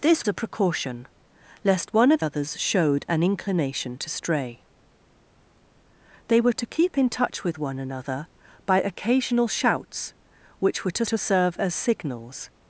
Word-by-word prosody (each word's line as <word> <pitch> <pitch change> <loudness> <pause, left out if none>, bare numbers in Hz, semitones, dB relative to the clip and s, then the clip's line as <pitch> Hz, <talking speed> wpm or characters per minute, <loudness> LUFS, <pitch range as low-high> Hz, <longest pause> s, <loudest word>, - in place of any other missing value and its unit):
This 315 -5 +4
a 205 - +2
precaution, 160 - -2 0.6
lest 190 -4 +1
one 235 +6 +7
of 315 - +4
others 150 +1 -3
showed 150 -7 +2
an 165 -1 +1
inclination 155 -10 -1
to - - -5
stray. 135 -8 -3 1.7
They 230 0 +6
were 240 -1 +3
to 235 - -3
keep 330 +5 0
in 260 -3 +3
touch 245 -3 -2
with 165 -3 -2
one 135 -3 -4
another 135 +3 -6 0.4
by 190 -1 +4
occasional 240 +4 +1
shouts, - - -1 0.4
which 195 - 0
were 185 - 0
to 230 - 0
to 225 0 0
serve 180 -4 +1
as 185 -3 0
signals. 130 - -3
180 Hz, 145 wpm, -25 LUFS, 145-230 Hz, 1.7 s, one